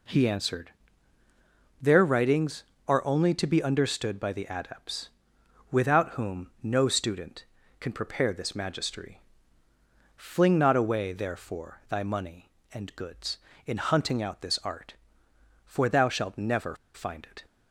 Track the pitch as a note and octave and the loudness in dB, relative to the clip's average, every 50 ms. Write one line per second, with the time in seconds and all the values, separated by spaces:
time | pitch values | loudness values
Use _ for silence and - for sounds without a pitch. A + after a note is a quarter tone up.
0 | _ - - C#3+ B2+ A2+ G#2 G2 - - - F2 E2+ - _ _ _ _ _ _ | _ 0 2 2 2 2 0 -2 -4 -4 -6 -6 -10 -16 _ _ _ _ _ _
1 | _ _ _ _ _ _ _ _ _ _ _ _ _ _ _ _ C3 C#3+ D3+ F3 | _ _ _ _ _ _ _ _ _ _ _ _ _ _ _ _ 4 6 6 6
2 | G3 D3+ C3 A#2+ B2 C3 C#3 D#3 D#3 D3 - - - _ _ _ _ - C3+ C3+ | 6 6 4 2 4 4 4 2 2 -2 -4 -10 -18 _ _ _ _ 2 2 2
3 | - C#3+ C#3 D3+ E3+ F3 E3 - - D3 E3 D#3 - C3+ C3+ C#3+ C#3 B2 - - | 2 0 2 2 2 2 2 0 0 2 2 0 2 2 2 2 2 0 -2 -4
4 | - A2 G2+ G2 - G2+ G2 G2 F#2+ - F#2 F2+ E2+ - - - _ - - - | -4 -6 -6 -4 -6 -6 -4 -6 -8 -6 -8 -8 -8 -10 -14 -16 _ -12 -10 -10
5 | - - _ _ _ _ _ _ _ _ _ - _ _ - B2+ B2+ C#3 C#3+ D#3+ | -12 -14 _ _ _ _ _ _ _ _ _ -20 _ _ 0 0 4 6 4 4
6 | E3+ - - - A2+ G2+ F#2 F2+ F2+ - _ _ - A2 A#2+ C3 C3+ B2 - - | 4 2 -4 -6 -6 -4 -4 -8 -10 -12 _ _ -6 0 2 4 4 4 2 0
7 | - A#2+ G2 F2+ E2+ D#2 - - - _ _ _ _ _ _ _ - B2+ G#2+ - | -2 -2 -4 -4 -8 -12 -14 -20 -20 _ _ _ _ _ _ _ -8 -8 -6 -6
8 | A2 - - - C#3 A2 F#2 F2+ F2+ - - G#2 G2 F#2+ - - - - - - | -8 -8 -2 0 0 0 0 -4 -8 -8 -6 -6 -8 -8 -8 -8 -8 -8 -8 -10
9 | F2+ - - - _ _ _ _ _ _ _ _ _ _ _ _ _ _ _ _ | -14 -16 -18 -20 _ _ _ _ _ _ _ _ _ _ _ _ _ _ _ _
10 | _ _ _ - - - - - F3+ F3+ F3+ D#3+ D3 C3+ B2+ B2+ A2+ G#2+ A2+ G#2+ | _ _ _ -20 -20 -6 2 4 6 6 6 6 6 6 4 4 2 2 0 0
11 | G2+ F#2+ F#2 F#2+ G#2+ F#2 F2 - - - G2 E2+ E2 E2 - - _ - - G2+ | -2 -4 -4 -4 -6 -6 -6 -10 -10 -10 -10 -10 -10 -14 -18 -20 _ -6 -6 -4
12 | G2+ G2+ G#2 G2+ F#2+ E2+ E2+ F2+ - _ _ _ _ _ - A#2 G2+ F#2+ _ - | -2 -2 -4 -4 -6 -8 -14 -20 -20 _ _ _ _ _ -12 -12 -12 -12 _ -12
13 | F#2+ E2+ - - - - - - _ - - - _ - B2 G#2 - - D#3+ D#3 | -12 -12 -12 -12 -10 -10 -10 -10 _ -20 -20 -14 _ -6 -6 -4 0 2 2 2
14 | - - C3+ A#2 G#2+ G2 F#2 _ - F2+ - - - G2 E2+ - - - - _ | 2 0 -2 -2 -2 -4 -6 _ -4 -4 -4 -4 -4 -8 -10 -10 -14 -20 -20 _
15 | _ _ _ _ _ _ _ _ _ _ _ _ _ _ - - C3 B2 - C#3 | _ _ _ _ _ _ _ _ _ _ _ _ _ _ 0 0 0 4 4 4
16 | C3 B2 - - A2+ F#2+ - - G2+ A2 A#2+ A2 - F2 D#2+ - _ _ _ - | 4 4 2 -2 -4 -4 -4 -4 -2 -2 -2 -2 -2 -6 -12 -12 _ _ _ -10
17 | - F#2+ E2 D#2+ D#2 - _ - - _ _ _ _ _ | -10 -10 -10 -10 -18 -20 _ -20 -20 _ _ _ _ _